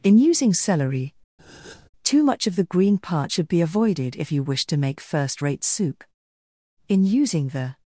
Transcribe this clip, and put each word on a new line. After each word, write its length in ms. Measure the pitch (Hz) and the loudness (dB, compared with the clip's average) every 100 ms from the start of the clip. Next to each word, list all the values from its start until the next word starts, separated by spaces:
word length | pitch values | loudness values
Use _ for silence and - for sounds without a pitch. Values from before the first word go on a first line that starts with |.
In 140 | 196 214 | 6 6
using 340 | 302 330 247 | 6 4 2
celery, 600 | 175 - 165 135 135 131 _ _ _ - - - - _ _ | 0 0 0 0 -4 -6 _ _ _ -20 -20 -20 -20 _ _
too 180 | - 285 | 0 2
much 240 | 285 - 220 | 2 0 -4
of 80 | |
the 80 | 180 | -2
green 340 | 175 175 196 202 | -2 2 2 0
part 360 | - 165 135 | -2 -4 -2
should 160 | - 156 | -4 0
be 120 | 170 | 0
avoided 560 | 165 202 220 156 127 | 0 0 0 0 -6
if 160 | - 147 | -6 -4
you 120 | 147 | -4
wish 240 | 139 135 - | -2 -4 -2
to 100 | 147 | -2
make 240 | 139 139 | -2 -4
first 420 | - 156 139 - | -6 -4 -4 -4
rate 240 | 143 139 | -4 -4
soup. 400 | - - 175 - - _ _ _ _ _ _ _ _ | -6 -4 -4 -4 -20 _ _ _ _ _ _ _ _
In 160 | 196 | 0
using 440 | 190 240 277 165 135 | 2 2 0 -2 -4
the 360 | 131 131 135 _ | -6 -8 -10 _